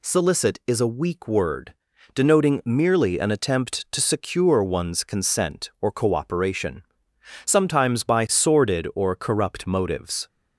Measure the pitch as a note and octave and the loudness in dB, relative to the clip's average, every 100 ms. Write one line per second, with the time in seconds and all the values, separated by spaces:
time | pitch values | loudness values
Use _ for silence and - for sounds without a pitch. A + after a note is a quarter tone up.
0 | - F#3 F3+ F3 - - - A2+ A#2+ A#2+ | 0 2 2 2 0 -2 -4 0 0 0
1 | F3 - - G#2+ E2+ C2+ - _ _ _ | -4 -4 -2 0 0 -2 -10 _ _ _
2 | - - C#3 D#3 D3 C#3+ A#2+ B2 F3 F#3 | -8 0 4 6 4 0 0 0 2 2
3 | G#2 F2+ G#2 G#2 - C3 A#2+ - - - | 2 0 -2 -2 -2 -2 -2 -8 -8 -4
4 | - D3+ - F3 F3+ C3 F#2+ F2+ F2 E2+ | -2 -2 -4 0 2 4 2 -2 -2 -6
5 | - G2+ F#2 - E2+ - - _ G#2 - | -6 -4 -2 -2 -2 -6 -16 _ -4 -2
6 | A2 E2 - F2 F#2+ F#2+ D#2 C2 _ _ | 0 0 -2 -2 -2 -4 -8 -10 _ _
7 | _ _ - - - G3+ F#3 D3+ B2+ A#2+ | _ _ -20 -12 0 0 2 0 0 0
8 | - A#2 A2+ - - D3+ A#2 F2 D#2 - | 0 0 2 0 4 4 4 0 -4 -4
9 | F#2+ F#2 - G#2+ G2 - - F#2+ F2+ D#2 | -2 -2 -2 -2 -2 -4 -4 -2 -2 -6
10 | - - - _ _ | -6 -10 -10 _ _